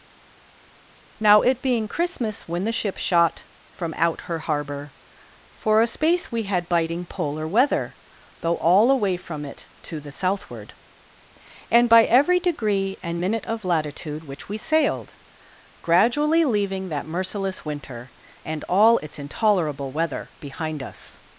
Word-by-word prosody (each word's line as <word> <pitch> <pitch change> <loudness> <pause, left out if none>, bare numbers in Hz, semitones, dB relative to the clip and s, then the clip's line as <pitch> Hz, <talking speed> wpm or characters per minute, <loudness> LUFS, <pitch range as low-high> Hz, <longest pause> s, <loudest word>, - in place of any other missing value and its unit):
Now, 210 0 +7
it 255 +2 +1
being 240 -5 0
Christmas 250 - -3
when 175 +3 -2
the 225 +2 -1
ship 200 -4 -2
shot 170 -3 +2 0.2
from 165 -3 -5
out 170 0 0
her 165 -2 -4
harbor, 145 -2 -4 0.6
for 215 0 +3
a 230 - +4
space 320 +7 0
we 230 -1 -1
had 180 -4 -2
biting 170 0 0
Polar 155 -3 -4
weather, 245 - +1 0.4
though 170 0 0
all 195 +9 +4
away 205 -9 +2
from 155 -4 -7
it 140 - -11 0.2
to 160 - -6
the 145 0 -10
southward; 185 +7 -4 1.0
and 240 +1 +6
by 230 -1 +8
every 290 +10 +4
degree 210 - -1
and 170 0 -3
minute 210 +5 -1
of 225 -2 -4
latitude 155 -2 -2
which 140 -3 -10
we 205 - -3
sailed, 310 +8 0 0.7
gradually 295 - +3
leaving 200 - -1
that 150 0 -4
merciless 190 +3 -3
winter, 135 -5 -7 0.3
and 155 -1 -5
all 220 +5 +5
its 150 0 -9
intolerable 150 - 0
weather 160 +1 -3
behind 155 +1 -5
us. 130 - -9
185 Hz, 145 wpm, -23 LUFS, 155-225 Hz, 1.0 s, by